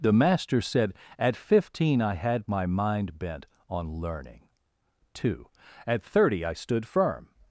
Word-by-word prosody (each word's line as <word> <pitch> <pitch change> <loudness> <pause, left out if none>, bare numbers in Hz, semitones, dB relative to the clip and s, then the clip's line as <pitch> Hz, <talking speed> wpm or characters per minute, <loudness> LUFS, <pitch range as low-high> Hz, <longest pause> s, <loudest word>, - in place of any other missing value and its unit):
The 110 - +4
Master 130 +2 +4
said, 110 -9 0 0.2
'At 125 -1 +2
fifteen, 165 - +3
I 105 -2 0
had 120 +5 -2
my 100 -3 -1
mind 100 -2 -1
bent 80 -7 -8 0.2
on 85 -1 -5
learning. 80 -6 -9 0.7
Two. - - -4 0.4
'At 115 -3 -1
thirty, 105 - +3
I 85 -1 -3
stood 115 +7 -3
firm. 190 +6 0
105 Hz, 145 wpm, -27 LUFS, 85-120 Hz, 0.7 s, The